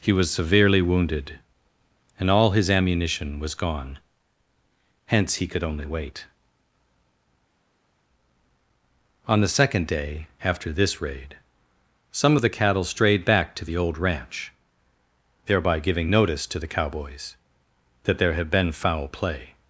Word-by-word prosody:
He 105 - +2
was 95 -4 +2
severely 100 +2 +5
wounded 85 -5 -1 0.8
and 95 - 0
all 105 +2 +6
his 100 -2 +2
ammunition 85 -6 0
was 75 0 -6
gone, 75 -6 -6 1.1
hence - - +2
he 90 - -3
could 90 -1 -5
only 75 -3 -6
wait. 75 -3 -8 3.0
On 110 -1 +4
the 100 - +3
second 135 - +3
day 75 +2 -5 0.2
after - - -2
this 100 +3 0
raid 70 +2 -10 0.7
some 145 +1 +4
of 145 - +3
the 115 - +4
cattle 100 -3 +1
strayed 105 0 +2
back - - +3
to - - -8
the 80 +1 -7
old 85 -2 -2
ranch, 85 -8 -4 0.9
thereby 85 -2 +2
giving 85 +2 -1
notice 95 -8 +3
to - - -6
the - - -10
cowboys 75 -1 -6 0.7
that - - 0
there 85 -2 +2
had 85 -2 -4
been 90 -2 +2
foul 80 -4 -3
play. - - -7
85 Hz, 135 wpm, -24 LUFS, 75-95 Hz, 3.0 s, all